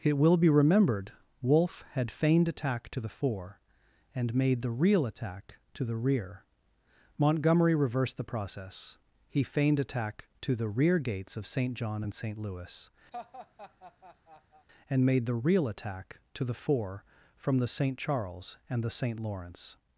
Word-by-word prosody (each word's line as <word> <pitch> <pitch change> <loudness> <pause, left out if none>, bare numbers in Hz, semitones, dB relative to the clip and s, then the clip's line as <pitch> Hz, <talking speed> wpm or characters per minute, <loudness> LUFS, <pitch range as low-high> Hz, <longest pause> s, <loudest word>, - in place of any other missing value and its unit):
It 150 -1 +3
will 160 +5 +7
be 170 -1 +6
remembered, 145 - +5 0.3
Wolfe 155 +7 +3
had 125 -4 -2
feigned 160 +6 +4
attack 140 -8 -3
to - - -5
the 110 -2 -6
fore, 100 -6 -4 0.6
and 120 -2 -2
made 130 -1 +2
the 125 - -1
real 170 - +4
attack 100 -4 -10 0.2
to - - -3
the 115 -1 -3
rear. 115 -6 -2 0.8
Montgomery 160 +3 +5
reversed 130 -3 0
the 125 - -4
process. 100 -4 -7 0.3
He 140 - +1
feigned 145 +2 +2
attack 115 -5 -4 0.2
to 130 - 0
the 115 -1 -3
rear 150 - +4
gates 115 - -5
of 105 - -7
Saint 125 +2 -1
John 105 -2 -5
and 105 -2 -6
Saint 110 -1 -4
Louis, 95 -5 -8 2.0
and 130 -2 +3
made 130 -2 +3
the 125 0 -1
real 165 +6 +3
attack 100 -4 -9 0.2
to 135 - -3
the 120 - -3
fore 110 -7 -2 0.3
from 135 -2 0
the 125 -1 +1
Saint 135 +2 +1
Charles 95 - -4
and 125 -2 -2
the 115 0 -3
Saint 115 -4 +1
Lawrence. 95 -5 -6
125 Hz, 155 wpm, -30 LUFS, 105-145 Hz, 2.0 s, will